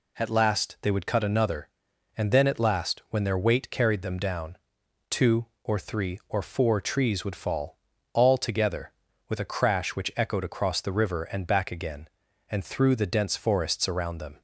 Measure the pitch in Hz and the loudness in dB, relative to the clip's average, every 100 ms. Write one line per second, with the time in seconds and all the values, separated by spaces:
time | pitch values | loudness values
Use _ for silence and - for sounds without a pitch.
0 | _ - 113 110 110 104 - - 104 98 | _ -6 0 4 4 2 -4 -4 0 0
1 | - 117 101 107 107 78 - _ _ _ | 0 0 2 2 0 -2 -8 _ _ _
2 | _ - 104 127 139 135 113 92 - - | _ -4 4 4 4 2 2 2 -2 -8
3 | _ 107 98 95 104 123 - - 117 104 | _ -2 0 2 2 2 -2 0 0 0
4 | 95 92 95 90 80 92 _ _ _ _ | -4 -4 -4 -4 -8 -14 _ _ _ _
5 | _ - 123 113 117 _ - 104 - 110 | _ 2 4 4 -2 _ -4 -4 -4 -4
6 | 95 90 _ 104 - - 120 107 - - | -4 -6 _ -6 -4 0 2 2 0 0
7 | 127 98 101 - 95 80 73 _ _ _ | 0 0 -4 -6 -4 -4 -6 _ _ _
8 | _ - 127 131 - 107 107 80 - _ | _ 4 4 4 0 0 0 -2 -12 _
9 | _ _ _ 107 101 - 117 95 - - | _ _ _ -6 -4 0 2 2 -2 -6
10 | - - 110 98 92 - 95 - - 95 | -6 -4 -2 -2 -4 -2 -2 -2 -2 0
11 | 104 85 85 98 90 98 - 87 85 73 | 0 -2 -4 -6 0 0 0 -6 -8 -8
12 | 80 _ _ _ _ 104 - - 135 127 | -16 _ _ _ _ -6 -6 0 2 2
13 | 95 110 101 - 117 98 80 - - 90 | 0 0 -2 -2 0 0 0 -4 -2 -2
14 | 85 85 76 76 | -4 -6 -10 -12